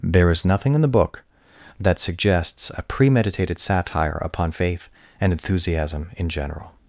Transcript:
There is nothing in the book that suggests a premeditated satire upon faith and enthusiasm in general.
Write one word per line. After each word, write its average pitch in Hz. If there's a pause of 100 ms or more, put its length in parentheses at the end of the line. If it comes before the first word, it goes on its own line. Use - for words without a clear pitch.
There 87
is 85
nothing 101
in 156
the 151
book 120 (560)
that 92
suggests -
a -
premeditated 113
satire 80
upon 85
faith 87 (300)
and 92
enthusiasm 80 (100)
in 85
general. 73 (140)